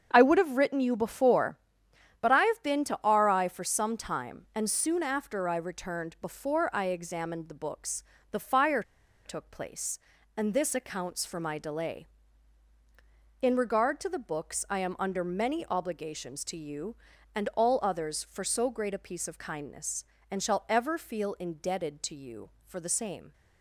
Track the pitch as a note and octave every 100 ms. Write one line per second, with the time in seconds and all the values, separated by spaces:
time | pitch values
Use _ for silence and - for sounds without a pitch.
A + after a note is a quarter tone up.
0 | _ A#3+ C4 E4+ E4 B3+ C#4 C#4 B3+ A#3
1 | A3 - B3+ F#3 B2+ - _ _ _ _
2 | _ _ A#3 C4+ G#4 A4+ D4 C#4+ C#4+ G#3+
3 | G#3 G#3+ G#3 F#3+ F3+ - F3+ - G#3+ A3+
4 | - D3+ B2 - - A3 G#3+ - D#4 F4
5 | C#4 C#4 - G3+ F3 E3+ E3+ F3 F#3+ E3+
6 | E3 - F3+ - C#4 D#4 E4+ G3+ F#3 F3+
7 | E3+ E3+ E3 E3 D#3+ D3+ D3+ - - -
8 | _ _ _ G#3+ - C4 D4 C4+ - _
9 | _ _ - D#3 - - C#3 - - -
10 | _ _ _ - G#3+ A3 D4+ C4 - G3
11 | F3+ - - F3 E3 D3+ D#3 D3+ E3 -
12 | D#3 _ _ _ _ _ _ _ _ -
13 | _ _ _ _ B3+ B3 A#3 A3 B3 D4+
14 | F#4+ E4+ A#3 D#3 - - - G3 F#3 F#3
15 | F#3+ F#3 F3 F#3 A#3+ D#4+ - F#3 F3+ E3
16 | D#3 D3+ B2 C#3 - E3+ D3 D3 F#3 A#3+
17 | - - _ G#3+ G3+ - A#3 C4 G3 F3
18 | D#3 D#3 - - F#3+ - A#3 A3+ G#3 F#3+
19 | - F3 - - - D#3 C#3+ - - -
20 | - _ _ G3 G#3 G3 - A3+ B3 D#4+
21 | - A3 G3+ - F3 D#3 F3+ F#3 F3 D3
22 | - D3 C3+ A2 G2 _ _ F#3 E3 -
23 | A3 D#3 - _ _ _